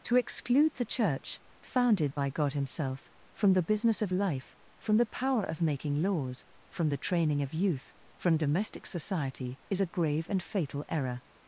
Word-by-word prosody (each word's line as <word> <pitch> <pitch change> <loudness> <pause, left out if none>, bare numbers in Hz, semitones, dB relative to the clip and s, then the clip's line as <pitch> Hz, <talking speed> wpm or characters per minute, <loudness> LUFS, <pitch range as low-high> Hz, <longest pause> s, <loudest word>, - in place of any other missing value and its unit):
To 240 - +3
exclude 255 +4 +5
the 245 - -3
Church, 200 - 0 0.2
founded 210 - +1
by 140 -1 -1
God 145 -1 -1
Himself, 135 -1 -2 0.2
from 200 -3 +4
the 185 - +4
business 215 +5 +2
of 195 -4 -1
life, 180 -8 -2 0.2
from 215 -1 +2
the 240 - +5
power 255 0 -1
of 160 - -5
making 150 -2 0
laws, 150 -9 -1 0.2
from 165 -3 -1
the 140 - -1
training 150 -2 +1
of 140 - -5
youth, 165 -5 -1 0.2
from 170 -3 +2
domestic 160 +7 -1
society, 140 -8 -1
is 195 -1 0
a 195 - +2
grave 160 -2 -1
and 195 -2 0
fatal 150 -7 -3
error. 125 -5 -3
165 Hz, 175 wpm, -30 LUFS, 145-200 Hz, 0.2 s, exclude